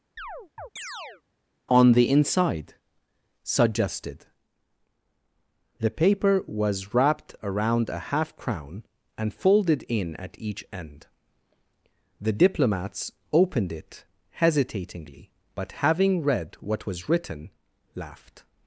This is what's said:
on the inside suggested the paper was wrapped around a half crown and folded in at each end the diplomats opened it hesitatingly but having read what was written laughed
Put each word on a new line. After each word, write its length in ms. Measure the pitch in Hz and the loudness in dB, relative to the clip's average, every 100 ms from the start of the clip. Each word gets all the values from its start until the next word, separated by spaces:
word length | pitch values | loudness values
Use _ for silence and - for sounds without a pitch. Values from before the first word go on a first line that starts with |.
| _ - 1077 640 370 - 571 - - - 294 208 _ _ _ _ _ | _ -16 -14 -14 -16 -16 -16 -14 -14 -14 -14 -18 _ _ _ _ _
on 220 | 123 123 | 6 6
the 180 | 120 117 | 6 6
inside 640 | 143 147 185 175 82 78 _ _ _ _ _ _ _ | 4 2 0 0 -2 -8 _ _ _ _ _ _ _
suggested 800 | - - 117 107 98 - 80 71 _ _ _ _ _ _ _ _ _ _ _ _ _ _ _ _ | -6 2 2 2 -2 -2 -10 -12 _ _ _ _ _ _ _ _ _ _ _ _ _ _ _ _
the 120 | 110 | -4
paper 520 | - 175 196 196 196 - | 2 2 4 2 0 -2
was 460 | 107 104 98 98 | -2 0 -2 0
wrapped 420 | 120 139 151 - - | 2 2 0 -8 -10
around 460 | 101 98 110 117 113 | -4 -2 2 0 0
a 100 | 85 | -4
half 360 | - 147 160 - | -4 -2 -2 -6
crown 480 | - 90 71 92 - _ _ - | -6 -6 -6 -12 -14 _ _ -6
and 160 | 110 | -6
folded 500 | - 185 208 175 143 - | 0 4 4 4 0 0
in 280 | 117 87 - | -2 -2 -6
at 200 | 90 - | -10 -8
each 260 | 107 101 - | -6 -6 -10
end 360 | 95 76 73 - _ _ _ _ _ _ _ _ _ _ _ | -10 -10 -14 -20 _ _ _ _ _ _ _ _ _ _ _
the 120 | 107 | -2
diplomats 800 | 104 185 185 123 95 95 - - _ _ | 4 2 4 2 2 -2 -8 -12 _ _
opened 400 | 160 185 131 92 | 2 2 0 -2
it 340 | 80 - - _ _ _ | -4 -12 -20 _ _ _
hesitatingly 1000 | - 170 151 127 104 87 87 73 69 - _ _ | 0 2 2 0 -2 -6 -10 -12 -18 -20 _ _
but 180 | - 95 | -8 -8
having 500 | - 147 165 196 185 | 0 0 4 2 2
read 340 | 143 113 80 - | 2 0 -2 -10
what 260 | - 107 | -4 -4
was 240 | - 90 - | -4 -6 0
written 420 | 170 - 80 76 _ _ _ _ | 0 0 -10 -10 _ _ _ _
laughed 480 | - 78 71 - - _ _ | -10 -10 -14 -20 -20 _ _